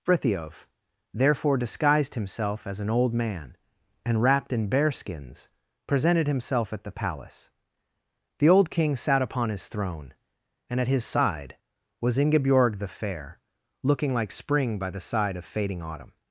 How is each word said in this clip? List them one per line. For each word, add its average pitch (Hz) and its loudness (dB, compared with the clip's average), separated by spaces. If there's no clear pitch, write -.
Frithiof. 98 0
therefore 143 2
disguised 143 2
himself 104 -2
as 98 -6
an 104 -2
old 120 2
man, 104 -4
and 113 2
wrapped 135 4
in 110 0
bearskins, 101 -2
presented 156 2
himself 131 0
at 107 -8
the 101 -8
palace. 78 -8
The 151 6
old 190 6
King 151 0
sat 135 2
upon 120 -2
his 101 -4
throne, 85 -6
and 123 -2
at 123 0
his 127 0
side 80 -2
was 117 0
Ingebjorg 135 4
the 101 -4
Fair, 80 -8
looking 139 2
like 117 0
spring 127 -2
by 92 -4
the 92 -6
side 104 0
of 87 -8
fading 98 -4
autumn. 76 -10